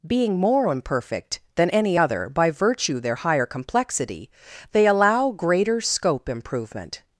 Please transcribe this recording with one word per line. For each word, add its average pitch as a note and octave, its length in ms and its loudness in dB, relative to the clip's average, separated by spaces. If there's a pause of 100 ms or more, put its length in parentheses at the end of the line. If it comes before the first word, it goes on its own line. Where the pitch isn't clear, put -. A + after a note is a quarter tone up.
Being G#3+ 340 0
more A3+ 320 2
imperfect B2+ 680 -4 (140)
than E3+ 140 4
any G3+ 300 2
other, A#2 320 0
by E3 220 2
virtue E3 500 -2
their A#2+ 140 -2
higher C#3+ 320 0
complexity, B2+ 840 -6 (440)
they G#3+ 120 6
allow G#3 460 4
greater G3 480 0
scope - 480 -2
improvement. A#2 760 -8 (180)